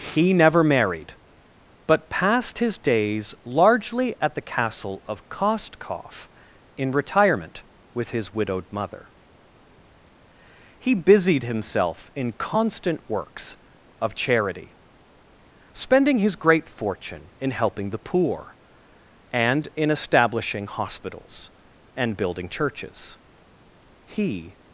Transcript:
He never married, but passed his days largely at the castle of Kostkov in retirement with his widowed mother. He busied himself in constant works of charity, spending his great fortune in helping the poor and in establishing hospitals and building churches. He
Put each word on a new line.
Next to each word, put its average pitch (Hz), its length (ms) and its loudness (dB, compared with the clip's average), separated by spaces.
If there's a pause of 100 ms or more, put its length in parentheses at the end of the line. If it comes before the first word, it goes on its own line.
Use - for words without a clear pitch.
(120)
He 175 200 4
never 165 300 6
married, 107 500 2 (760)
but 156 220 2
passed 226 480 0
his 226 200 -2
days 107 560 -2 (120)
largely 220 760 2
at 151 160 -2
the - 60 -6
castle 107 680 -4
of - 220 -10
Kostkov - 1000 -6 (480)
in 135 140 -2
retirement 139 720 2 (320)
with 120 160 -4
his 110 240 -4
widowed 98 380 -2
mother. 101 380 -8 (1700)
He 254 180 2
busied 180 500 6
himself 107 720 -2
in 123 160 -4
constant - 760 -4
works - 480 -6 (440)
of 110 160 -2
charity, 107 580 -2 (1000)
spending 269 460 4
his 196 160 2
great 160 340 2
fortune 87 640 -8 (100)
in 135 100 -2
helping 104 380 -2
the 104 160 -8
poor 135 520 -2 (760)
and 123 460 0
in 151 120 0
establishing 117 760 0
hospitals - 840 -10 (440)
and 117 220 -4
building 90 320 -4
churches. - 680 -8 (880)
He 101 520 -6 (160)